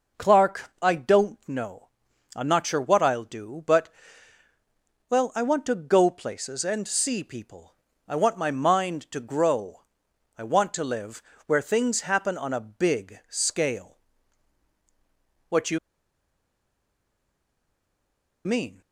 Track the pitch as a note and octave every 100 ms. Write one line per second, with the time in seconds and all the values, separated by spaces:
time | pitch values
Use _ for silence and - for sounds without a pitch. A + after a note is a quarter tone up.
0 | _ - F#3+ G3+ G3 - - _ F3+ E3+
1 | B2+ G3+ G#3 - - C3 A2 F2+ _ _
2 | _ _ _ A#2 C3+ E3+ - D#3 C3 G3
3 | D3+ A#2+ A2+ A2 G#2 D3+ D#3 D#3+ D#3+ _
4 | - - - _ _ _ _ _ _ _
5 | _ B3 B3+ A3+ A#3+ D4+ - A3+ D3 F#3+
6 | F3+ F3+ A#2 G#2 - C3 F3 G#3+ G3+ -
7 | - A3+ D3 B2 G#2 F#2 E2 _ _ _
8 | _ D3 A3 F#3+ D#3 C3+ D#3 F#3+ F#3 D#3+
9 | - C#3+ A2+ C#3 E3 B2+ F#2+ - _ _
10 | _ _ _ - A2+ F3 G3+ - C#3 A#2
11 | G#2 A2+ _ _ - D3 - A3 B3 A3
12 | E3 G3 G3 F3+ C3+ B2+ G#2+ - F3 B2
13 | F#2+ F2+ _ - - - D3+ A2 F2+ _
14 | _ _ _ _ _ _ _ _ _ _
15 | _ _ _ _ _ E3 D#3 D#3+ _ _
16 | _ _ _ _ _ _ _ _ _ _
17 | _ _ _ _ _ _ _ _ _ _
18 | _ _ _ _ F3+ A#3+ B2 F#2+ _